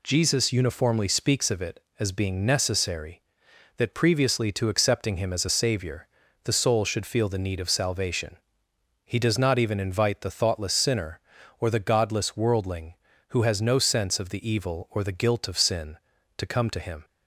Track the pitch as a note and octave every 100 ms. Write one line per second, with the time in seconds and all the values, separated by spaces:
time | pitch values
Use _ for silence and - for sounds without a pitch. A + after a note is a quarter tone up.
0 | - C#3+ D#3+ C3+ - B2 B2+ - B2 A2+
1 | G2 - - C#3 - F#2+ F2 - _ _
2 | G#2 F#2+ G2 F#2 G#2 C#3+ - G#2+ - E2
3 | D#2 E2+ _ _ _ - _ - A#2+ -
4 | E3 D#3 C3 - A2 - A2+ G2+ - A#2+
5 | A2 F2+ F#2+ F2+ F#2 - A#2 G#2+ F2+ D2
6 | - _ _ _ - - C#3 A#2 G2+ A2+
7 | G2 A#2+ G#2 F#2+ F#2+ F#2 F2+ - F#2 F2+
8 | F#2+ E2+ - - _ _ _ _ _ _
9 | _ A#2+ A#2+ A2 C3 B2+ A2+ G#2 F#2+ F#2
10 | G#2+ G2+ F#2+ - A2+ - F#2+ - - A#2+
11 | D#2 D#2 _ - - _ A#2 A2 G2 A2
12 | A2 G#2+ - - A2+ A#2 F#2 E2+ D#2+ -
13 | _ _ _ B2+ A2+ G2+ A2+ C3 - B2
14 | F#2+ - F#2+ G2 A2+ A2 F#2 E2 - G#2+
15 | G2+ F2+ A#2 A#2+ - F2+ - F2+ D2+ -
16 | _ _ _ - F#2+ B2 A#2 F2 F2 D#2
17 | - _